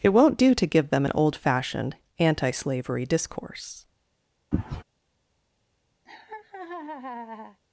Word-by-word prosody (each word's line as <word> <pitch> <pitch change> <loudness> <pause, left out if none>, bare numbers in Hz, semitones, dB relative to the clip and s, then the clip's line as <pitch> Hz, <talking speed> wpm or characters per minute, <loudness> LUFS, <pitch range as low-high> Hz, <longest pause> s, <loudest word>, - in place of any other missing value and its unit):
It - - +5
won't 255 +8 +5
do 255 0 +6
to 195 -7 +1
give 160 -4 +1
them 140 - +1
an 140 - -1
old 150 -2 +2
fashioned 130 0 -3 0.2
anti 155 -6 +2
slavery 125 -1 -5
discourse. 165 +4 -6
150 Hz, 95 wpm, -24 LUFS, 130-185 Hz, 0.2 s, do